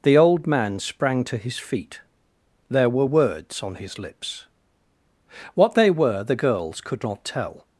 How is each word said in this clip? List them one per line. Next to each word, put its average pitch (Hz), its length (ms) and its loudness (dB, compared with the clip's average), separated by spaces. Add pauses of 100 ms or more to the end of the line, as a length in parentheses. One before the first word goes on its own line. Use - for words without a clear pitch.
The 143 140 6
old 165 300 4
man 110 320 0
sprang 131 460 -2
to 127 120 -6
his 120 220 -8
feet. - 420 -8 (680)
There 123 200 4
were 131 160 2
words 135 580 0
on 98 140 -8
his 98 240 -14
lips. - 480 -14 (1080)
What 226 200 4
they 220 160 4
were 131 320 0
the 123 140 -2
girls 95 480 -2
could - 200 -10
not 104 220 -8
tell. - 420 -10 (140)